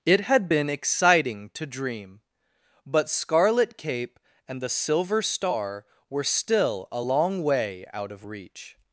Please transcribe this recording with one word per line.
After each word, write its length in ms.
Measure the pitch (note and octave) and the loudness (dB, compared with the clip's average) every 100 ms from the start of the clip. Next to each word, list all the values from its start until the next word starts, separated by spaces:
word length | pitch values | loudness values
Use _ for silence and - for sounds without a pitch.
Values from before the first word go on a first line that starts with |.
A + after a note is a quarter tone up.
It 160 | - G3 | 4 2
had 280 | G3+ C4 F3+ | 4 2 4
been 220 | D3+ C#3+ | 2 2
exciting 800 | C#3+ - - F3+ F3 C3+ G#2 G#2 | -4 -4 2 4 4 2 -6 -12
to 120 | - D3+ | -12 -10
dream, 540 | B2+ C3+ A2+ F#2+ G2+ _ _ _ _ _ _ C#3 | -6 -6 -6 -12 -20 _ _ _ _ _ _ 0
but 220 | D3+ D3+ | 0 2
scarlet 680 | - - D#3+ G3 A#3 A#3+ - | -4 2 4 4 4 0 -2
cape 420 | D#3+ B2 A#2+ _ _ _ - | -6 -4 -6 _ _ _ -12
and 160 | C3 | -8
the 60 | B2 | -4
silver 520 | - - D#3 F3+ G#3+ | -4 0 0 2 0
star 640 | G#3 - F#3 A#2 G2+ G2+ _ _ _ | 0 -2 -2 -2 -4 -8 _ _ _
were 140 | C#3 | -4
still 640 | C#3 - - A3 C#3+ G2+ F#2 | -2 -2 2 2 2 -2 -6
a 100 | A#2+ | -6
long 440 | B2 C3+ F3 F#3+ | 0 2 2 0
way 440 | D3 C3+ G#2+ F#2 F#2+ | 0 0 0 -6 -10
out 200 | G#2 G2+ | -8 -8
of 140 | G2+ | -10
reach. 520 | G2+ G#2 F#2 - - _ _ | -12 -12 -12 -18 -20 _ _